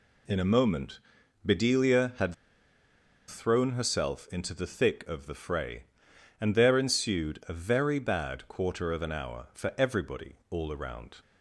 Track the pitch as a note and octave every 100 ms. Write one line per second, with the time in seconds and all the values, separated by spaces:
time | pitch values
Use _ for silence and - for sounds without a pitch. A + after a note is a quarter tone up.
0 | _ _ - G2 F#2 A#2 B2+ D#2 B1+ -
1 | _ _ _ _ F#2 F#2 A#2 C3 C3 B2+
2 | B2+ B2 F#2 E2+ _ _ _ _ _ _
3 | _ _ - - A2+ A#2 C3 B2 A#2 -
4 | C#2+ C#2 - F2+ F2 E2 F2+ - A#2 -
5 | - D#2 C#2 C#2+ - E2+ B1 A#1 - _
6 | _ - - _ G#2+ G#2 B2 C3 C3 -
7 | - F#2 D#2 D2+ - E2+ F2+ B2 D3 D3
8 | A2+ F#2 C#2 C2 - - F#2 E2+ F2 E2
9 | E2 D2+ B1+ A#1+ - - G2+ - C3 A#2
10 | C#2 C2 C2+ - _ F2 D#2 C#2+ C2+ A#1
11 | A#1 - _ _